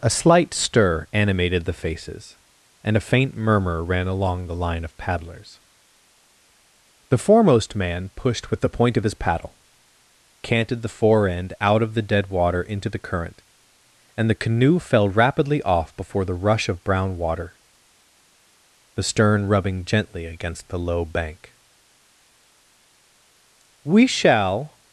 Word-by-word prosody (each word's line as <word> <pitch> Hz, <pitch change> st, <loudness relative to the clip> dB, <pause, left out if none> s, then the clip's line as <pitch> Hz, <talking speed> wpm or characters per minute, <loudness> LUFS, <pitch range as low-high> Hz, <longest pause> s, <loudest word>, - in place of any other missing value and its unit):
A 115 Hz, -, +3 dB
slight 170 Hz, +6 st, +5 dB
stir 85 Hz, -9 st, +2 dB
animated 90 Hz, -4 st, +1 dB
the 90 Hz, -3 st, -5 dB
faces, 80 Hz, 0 st, -10 dB, 0.4 s
and 110 Hz, +1 st, +1 dB
a 100 Hz, -, -5 dB
faint 130 Hz, +1 st, +2 dB
murmur 95 Hz, -7 st, 0 dB
ran 90 Hz, +1 st, -1 dB
along 95 Hz, -1 st, -3 dB
the 85 Hz, -, -8 dB
line 85 Hz, -1 st, -4 dB
of 80 Hz, -, -13 dB
paddlers. 85 Hz, -2 st, -8 dB, 1.5 s
The 125 Hz, -, +3 dB
foremost 200 Hz, -, +5 dB
man 90 Hz, -1 st, -4 dB
pushed 125 Hz, -5 st, -3 dB
with -, -, -4 dB
the -, -, +1 dB
point 120 Hz, 0 st, +1 dB
of -, -, 0 dB
his 110 Hz, -, -1 dB
paddle, -, -, -4 dB, 0.9 s
canted 115 Hz, +1 st, -1 dB
the 115 Hz, -, -6 dB
fore 110 Hz, -1 st, +3 dB
end 90 Hz, +1 st, -6 dB
out 105 Hz, +2 st, +4 dB
of 110 Hz, -1 st, -4 dB
the 115 Hz, -, -1 dB
dead 100 Hz, -2 st, -1 dB
water 90 Hz, -1 st, 0 dB
into 100 Hz, -1 st, -7 dB
the -, -, -7 dB
current; 85 Hz, -3 st, -8 dB, 0.7 s
and 110 Hz, -, 0 dB
the 110 Hz, -3 st, 0 dB
canoe 130 Hz, +9 st, +3 dB
fell 120 Hz, -9 st, +2 dB
rapidly 140 Hz, +8 st, +2 dB
off 85 Hz, -2 st, -1 dB
before 95 Hz, +1 st, -5 dB
the 90 Hz, -, -4 dB
rush 105 Hz, +5 st, 0 dB
of 90 Hz, 0 st, -5 dB
brown 95 Hz, -2 st, -1 dB
water, 85 Hz, 0 st, -6 dB, 1.4 s
the -, -, -4 dB
stern 105 Hz, -2 st, +2 dB
rubbing 95 Hz, -3 st, -1 dB
gently 105 Hz, -5 st, -2 dB
against 85 Hz, +1 st, -10 dB
the 90 Hz, -, -7 dB
low 85 Hz, -1 st, -3 dB
bank. 80 Hz, -1 st, -8 dB, 2.3 s
"We 210 Hz, -, +6 dB
shall 105 Hz, -, +2 dB
100 Hz, 145 wpm, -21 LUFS, 90-110 Hz, 2.3 s, We